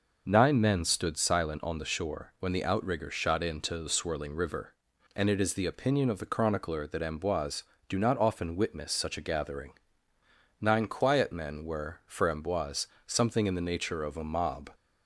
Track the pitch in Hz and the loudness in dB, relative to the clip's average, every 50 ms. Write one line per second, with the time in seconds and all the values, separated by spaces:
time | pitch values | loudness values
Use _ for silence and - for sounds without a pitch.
0 | _ _ _ _ _ - 95 107 123 147 151 120 107 107 101 87 80 - - - | _ _ _ _ _ 4 6 8 8 8 6 6 6 6 4 4 2 0 0 0
1 | - 85 80 - - - 90 85 82 78 76 78 - 82 82 - 78 - - - | 0 -2 -2 0 2 2 4 2 2 0 -4 -4 -4 -4 -4 -4 -4 -4 -4 -2
2 | 87 78 76 - - - _ _ - 92 92 92 - 82 98 110 - 92 87 78 | -2 -4 -6 -8 -10 -16 _ _ -4 -2 0 0 2 0 0 0 0 -2 -4 -4
3 | - - - - - 87 80 82 85 85 78 76 - - 85 82 80 76 - - | -4 -8 -6 -2 2 2 2 2 0 -2 -4 -4 -4 -4 -4 -4 -2 -2 -2 -2
4 | - 87 80 71 73 73 73 80 87 80 76 69 - - _ _ _ _ _ _ | 0 -2 -4 -4 -4 -6 -2 -2 -2 -2 -2 -8 -8 -10 _ _ _ _ _ _
5 | _ _ _ - 101 104 104 95 98 87 - - 92 85 - - - 131 139 143 | _ _ _ 0 2 2 2 2 0 0 0 -2 -2 -2 -4 -2 0 0 2 2
6 | 135 127 104 - 82 - - - 113 110 101 95 - - 82 76 76 73 - 82 | 2 0 0 -2 -6 -4 0 2 2 2 2 0 -2 -4 -4 -4 -4 -6 -4 -4
7 | 80 80 80 78 87 101 98 82 73 73 - - - _ _ _ _ _ 98 95 | -4 -4 -4 -2 0 0 0 0 0 -2 -6 -8 -10 _ _ _ _ _ -2 0
8 | 107 120 135 117 104 - - - 90 82 85 90 110 - - 76 73 - - - | 2 2 2 4 2 2 2 0 -6 -4 0 0 0 0 -2 -10 -6 -4 -2 -2
9 | - 80 - - 76 - 80 76 73 71 69 69 69 69 - _ _ _ _ _ | -2 -4 -6 -6 -4 -2 -2 -2 -2 -4 -6 -8 -8 -12 -16 _ _ _ _ _
10 | _ _ _ _ _ _ _ _ _ _ _ _ 104 107 110 110 110 101 - - | _ _ _ _ _ _ _ _ _ _ _ _ 2 4 4 4 2 -2 0 2
11 | 127 131 143 139 110 - - 85 78 73 76 76 78 80 80 76 76 78 82 - | 4 4 4 4 2 0 -2 -6 -6 -6 -8 -8 -6 -6 -4 -4 -6 -8 -10 -14
12 | _ _ - - 98 85 78 78 78 85 90 85 73 71 71 - - _ _ _ | _ _ -2 0 2 2 2 -2 -2 -2 0 0 -2 -2 -4 -6 -6 _ _ _
13 | _ - - - 120 113 - 117 104 98 92 87 87 87 87 85 - - 90 80 | _ -2 2 2 2 4 2 2 2 2 0 0 -2 -2 -2 -2 -2 -4 -4 -4
14 | 76 73 71 80 78 78 80 85 85 78 64 73 76 - - _ _ _ _ _ | -4 -4 -6 -6 -6 -4 -2 0 0 -2 -2 -6 -14 -16 -20 _ _ _ _ _
15 | _ | _